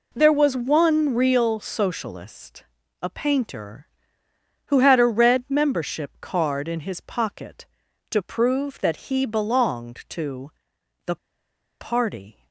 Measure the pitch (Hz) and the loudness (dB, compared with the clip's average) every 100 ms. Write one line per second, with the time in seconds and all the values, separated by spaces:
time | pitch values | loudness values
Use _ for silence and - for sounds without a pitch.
0 | _ 233 302 294 294 254 240 294 339 311 | _ 2 4 6 2 2 2 4 4 4
1 | 302 233 254 254 233 220 - - 196 - | 2 2 2 2 2 -2 -6 -2 -2 -2
2 | 117 87 98 - - - _ _ _ _ | -10 -10 -14 -16 -20 -20 _ _ _ _
3 | 180 - 294 285 226 113 104 117 - _ | -10 -6 -2 0 -2 -8 -12 -14 -20 _
4 | _ _ _ _ _ _ _ 277 269 254 | _ _ _ _ _ _ _ 4 6 6
5 | 240 214 240 254 - 277 302 196 151 - | 4 4 4 2 0 0 0 0 -4 -8
6 | 143 _ - 185 156 139 147 165 151 185 | -8 _ -4 -2 0 -2 -4 -6 -6 -10
7 | - - 220 - 110 - - _ _ _ | -8 -4 -4 -4 -16 -16 -20 _ _ _
8 | _ 214 - - 247 262 285 - 175 160 | _ -4 -4 0 0 2 -4 -2 -2 -2
9 | - 262 262 220 208 254 220 120 120 120 | -4 -2 0 -2 0 2 2 -2 -8 -14
10 | - - 151 131 139 _ _ _ _ _ | -12 -6 -6 -6 -12 _ _ _ _ _
11 | - 175 _ _ _ _ _ _ - 240 | -8 -8 _ _ _ _ _ _ -4 -2
12 | 233 120 98 - _ | -2 -6 -14 -20 _